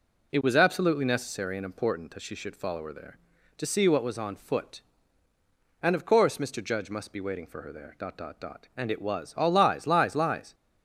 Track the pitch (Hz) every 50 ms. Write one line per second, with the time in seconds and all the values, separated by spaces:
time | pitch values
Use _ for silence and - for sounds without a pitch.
0 | _ _ _ _ _ _ - 147 135 131 117 147 180 185 - - 185 170 156 143
1 | 139 127 123 120 - - - - 98 92 95 98 95 92 92 - 123 113 92 82
2 | 82 76 - 98 - - 104 - - 101 92 _ - 95 87 82 78 76 73 73
3 | 76 - - _ _ _ _ _ _ _ _ - 156 - - 208 202 185 151 135
4 | 117 123 104 113 110 101 98 - - - 139 104 - - - - _ _ _ _
5 | _ _ _ _ _ _ _ _ _ _ _ _ _ _ _ _ - 170 185 160
6 | - - 220 233 208 147 - - 143 - - 123 98 - 117 107 95 98 104 107
7 | - - - 104 95 98 95 90 80 - - 78 73 73 73 78 71 69 - _
8 | 98 92 - - 85 76 - _ - 78 71 - - _ _ - 127 110 107 -
9 | 98 104 101 87 73 - - - 151 170 175 196 196 127 82 73 - 147 170 170
10 | 139 95 - 143 160 156 113 78 - - _ _ _ _ _ _